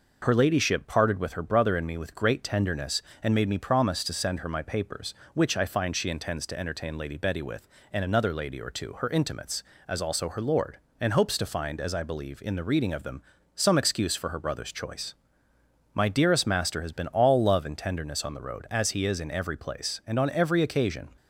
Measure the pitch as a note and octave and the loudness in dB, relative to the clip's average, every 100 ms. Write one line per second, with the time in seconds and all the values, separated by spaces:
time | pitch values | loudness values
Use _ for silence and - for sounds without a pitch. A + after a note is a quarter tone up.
0 | _ _ - A#2 C#3+ D#3+ - F2+ - A2+ | _ _ 2 6 6 4 2 0 2 4
1 | A2 G2+ F2 - E2 A2+ A2 F2 E2 E2 | 6 4 -2 -4 2 4 4 2 0 -4
2 | D#2 - G#2+ B2+ - G#2 F#2+ D2+ C#2 - | -8 0 2 2 0 0 2 0 -2 -4
3 | - - A2+ A2 G#2 G2 - B2+ A#2 E2 | -6 -4 2 2 2 0 2 2 2 0
4 | - F2 G2 F2+ E2+ D#2+ D#2 A2 G2+ - | -4 -2 -2 -2 -4 -6 -4 -4 -4 -8
5 | - - - D#3 E3 - F#2 - F#2 E2+ | -12 -14 -8 0 0 2 0 0 0 -2
6 | F2+ E2 - D#2+ - - F2 D#2 E2 D#2 | -2 -4 -4 -6 -6 -6 -6 -6 -8 -6
7 | D2+ D2 G2 E2+ C2+ A1+ _ - - G#2 | -8 -2 -2 -2 -6 -10 _ -20 -6 -4
8 | F#2 A2 A2 D#2 D2 C2 A#1+ - A1 - | 2 2 2 -2 -6 -8 -10 -8 -10 -6
9 | B2 D#3+ D3+ - - - - - - F2+ | -2 0 0 -4 -8 -8 -10 -20 -8 -4
10 | E2 - E2+ A2 A#2 D3+ - - _ _ | -2 -2 -4 -4 0 0 0 -8 _ _
11 | A2+ A#2+ G#3 - G2 F2 D2+ D2+ F2 F#2 | 2 2 2 0 -2 -2 -4 -4 -2 -2
12 | D#2+ D#2 C#2 C#2 - F#2 E2+ D3+ G#2+ D2+ | -4 -6 -6 -8 -4 -4 0 0 0 -2
13 | C2 C2+ - _ _ - - E3 - - | -6 -12 -14 _ _ 0 4 4 4 2
14 | F#2 - E2+ E2 D2+ B1+ - - - - | 0 0 -4 -4 -4 -4 -8 -8 -8 -8
15 | - - _ _ _ _ _ _ _ - | -12 -12 _ _ _ _ _ _ _ 0
16 | G#2 G2+ E3+ F3 - F#2 F2 E2 E2 D#2 | 2 4 4 4 4 2 0 -2 -6 -6
17 | E2+ A2 B2+ C3 G#2+ F#2+ D2+ D2+ G2 F2 | -2 4 6 6 6 4 2 -6 -4 -4
18 | D2+ C#2+ D2 C#2+ C2+ A#1 - A2+ G#2 G2+ | -4 -6 -6 -8 -8 -10 -4 -2 0 0
19 | G2 F2+ D#2+ F2+ F2 D2+ - - - - | 0 0 -2 -4 -4 -6 -6 -8 -8 -8
20 | - A2+ C#3 D#3+ E3 E3+ D#3 C#3+ A2+ D2 | -4 -2 0 0 2 2 2 2 0 -2
21 | - - | -12 -18